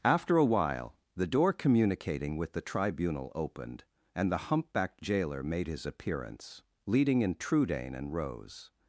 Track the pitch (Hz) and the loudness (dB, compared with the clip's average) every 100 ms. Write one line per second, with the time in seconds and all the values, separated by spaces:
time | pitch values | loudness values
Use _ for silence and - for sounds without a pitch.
0 | 117 170 - 170 135 110 76 64 60 _ | 2 2 4 4 6 4 2 -2 -8 _
1 | _ - 90 123 180 185 147 117 107 92 | _ -4 0 4 2 4 6 6 6 2
2 | - 73 73 76 82 85 - 98 101 80 | -2 -4 -2 -4 -4 -6 -4 -2 -2 0
3 | 85 71 65 - 78 - 60 64 _ _ | -2 -2 -6 -6 -6 -6 -12 -12 _ _
4 | _ - 95 87 - 156 - 107 92 _ | _ -2 -2 -2 0 -2 0 -4 -4 _
5 | - 101 82 69 71 85 80 76 73 - | -2 -2 0 -4 -4 -4 -4 -6 -8 -8
6 | - 76 57 53 - - _ _ - 120 | -6 -6 -6 -14 -16 -20 _ _ 0 2
7 | 143 127 101 85 - 156 107 71 64 65 | 2 2 2 0 0 0 2 -2 -4 -8
8 | 71 80 71 58 52 - - _ | -6 -4 -4 -8 -14 -18 -20 _